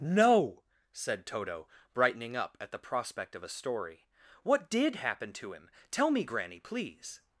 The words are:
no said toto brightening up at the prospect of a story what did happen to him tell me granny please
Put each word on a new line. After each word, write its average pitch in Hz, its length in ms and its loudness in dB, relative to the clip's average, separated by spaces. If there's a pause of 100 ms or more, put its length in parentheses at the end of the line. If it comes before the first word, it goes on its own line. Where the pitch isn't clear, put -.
no 190 600 6 (280)
said 107 360 -6
toto 90 400 -6 (260)
brightening 120 420 2
up 113 240 -4
at 104 120 -10
the - 80 -10
prospect - 560 -6
of 90 80 -10
a 85 60 -12
story 101 580 -6 (340)
what 262 260 0
did 254 280 2
happen 113 380 -4
to 98 200 -10
him 80 160 -18 (220)
tell 294 180 2
me 262 140 2
granny 90 360 -4
please 185 640 -10 (200)